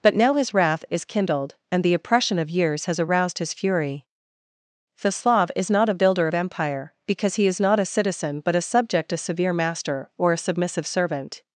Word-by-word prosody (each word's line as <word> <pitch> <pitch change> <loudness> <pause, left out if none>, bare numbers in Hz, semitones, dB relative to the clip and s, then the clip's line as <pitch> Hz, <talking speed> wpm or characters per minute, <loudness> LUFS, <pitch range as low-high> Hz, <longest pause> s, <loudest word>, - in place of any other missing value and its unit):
But 210 -1 +6
now 240 +6 +5
his 275 -5 0
wrath 165 -5 +3
is 170 -1 -3
kindled 155 -10 -2 0.2
and 180 0 +1
the 175 -1 +4
oppression 210 +3 +2
of 160 -2 -3
years 165 -3 0
has 175 -2 -2
aroused 180 +1 +1
his 165 -2 -3
fury. 150 -8 -2 1.0
The 200 - +1
Slav 210 -2 +3
is 185 - -2
not 210 +2 +4
a 205 - +1
builder 185 -2 +3
of 160 - -2
empire, 160 -5 -3
because 200 -1 -1
he 205 -3 +3
is 185 0 -1
not 205 +2 +4
a 200 - +1
citizen 180 -8 -2
but 175 +3 0
a 175 - +3
subject 185 -6 0
a - - -1
severe 180 +2 -1
master 165 -5 -3
or 175 -1 +3
a - - -2
submissive 175 -1 -2
servant. 165 -6 -3
180 Hz, 200 wpm, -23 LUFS, 165-195 Hz, 1.0 s, But